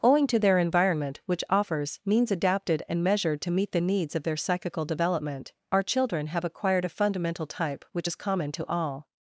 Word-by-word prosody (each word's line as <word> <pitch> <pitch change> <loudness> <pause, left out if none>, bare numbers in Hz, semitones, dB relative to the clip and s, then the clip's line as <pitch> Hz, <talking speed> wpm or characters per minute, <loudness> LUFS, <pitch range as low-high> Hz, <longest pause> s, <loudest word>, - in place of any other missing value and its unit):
Owing 285 +4 +7
to 235 -3 +2
their 195 -3 +5
environment 170 -5 +2
which 180 -2 0
offers 165 -7 0
means 215 +3 +2
adapted 185 -3 +1
and 170 +1 -1
measured 180 -6 +2
to 175 - -2
meet 190 +3 0
the 175 - +2
needs 175 -3 0
of 160 - -1
their 160 -1 -1
psychical 175 +1 -2
development, 155 -3 -2 0.2
our 195 0 +4
children 195 -9 0
have 170 +2 -3
acquired 180 +2 0
a - - -2
fundamental 175 -3 -1
type 150 -2 -4
which 175 0 -2
is 170 - -1
common 180 -7 -2
to 160 +1 -5
all. 155 -4 -3
175 Hz, 195 wpm, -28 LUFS, 160-195 Hz, 0.2 s, Owing